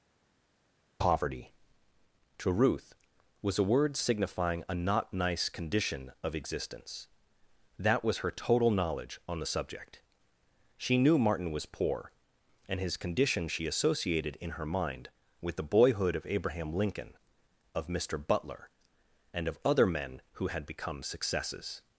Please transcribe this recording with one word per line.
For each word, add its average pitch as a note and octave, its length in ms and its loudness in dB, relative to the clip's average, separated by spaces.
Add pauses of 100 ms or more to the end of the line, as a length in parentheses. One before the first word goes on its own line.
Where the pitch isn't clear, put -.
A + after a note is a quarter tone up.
(1000)
Poverty, - 500 2 (840)
to F#2+ 140 0
Ruth, G2+ 420 2 (480)
was G2 160 0
a G2+ 60 4
word C#3 340 2
signifying F2+ 720 0
a F#2 60 -2
not G2 360 0
nice F2+ 380 -2
condition D#2+ 640 -4 (100)
of D#2+ 140 -2
existence. - 720 -8 (720)
That G#2+ 240 2
was A2 160 2
her F2+ 100 -2
total A#2 400 2
knowledge E2 580 0
on E2+ 120 -4
the D2 80 -4
subject. - 560 -6 (760)
She - 220 2
knew D3 180 6
Martin G#2 360 2
was D2+ 120 -2
poor, - 480 -2 (560)
and F#2+ 100 -2
his F#2 200 -2
condition F2+ 500 0
she D#2+ 180 -4
associated D#2 760 0
in E2+ 180 -8
her D#2 60 -4
mind D#2 420 -2 (320)
with E2+ 160 -4
the D#2 160 -6
boyhood G2+ 440 6
of E2 100 -6
Abraham E2 480 -4
Lincoln, F#2 400 -2 (600)
of D#2 140 -4
Mister E2 300 -2
Butler, D2 500 -2 (640)
and E2+ 160 -2
of D#2+ 160 -4
other C3+ 220 6
men C#2 340 -2 (120)
who F2+ 160 -2
had D2+ 180 -4
become D2+ 360 -8
successes. - 800 -6 (180)